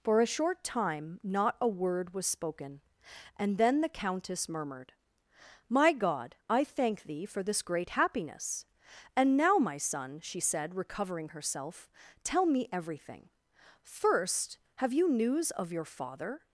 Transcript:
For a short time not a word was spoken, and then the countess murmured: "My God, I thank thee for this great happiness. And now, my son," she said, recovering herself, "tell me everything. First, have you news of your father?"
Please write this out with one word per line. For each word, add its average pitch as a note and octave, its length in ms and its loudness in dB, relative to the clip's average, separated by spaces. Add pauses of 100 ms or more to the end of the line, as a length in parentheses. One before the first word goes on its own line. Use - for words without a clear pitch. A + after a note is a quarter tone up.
For A3 160 6
a A#3 60 6
short E4+ 400 -2
time E3 580 -4
not G3+ 380 0
a A#3+ 80 2
word F3+ 460 0
was F#3+ 120 -4
spoken, C#3+ 540 -6 (560)
and G3+ 220 0
then B3+ 240 4
the D#4+ 60 0
countess F#3 600 -4
murmured: C#3+ 460 -8 (760)
"My C#4+ 240 6
God, E3+ 440 -2 (120)
I B3 160 4
thank A#3 380 -2
thee D#3 240 -8
for G#3 160 -6
this G#3 180 0
great F3 300 -2
happiness. - 720 -2 (500)
And C4+ 220 6
now, F4 220 6
my E3+ 180 0
son," C#3+ 440 -4
she - 200 -8
said, D#3+ 340 -2
recovering F#3 560 -4
herself, D#3+ 600 -8 (340)
"tell F4+ 220 4
me C4 260 2
everything. D#3+ 560 -8 (540)
First, - 760 0 (180)
have B3+ 160 0
you E4+ 160 4
news C4 440 2
of F3 200 -6
your E3 120 -4
father?" D#3 580 -8 (120)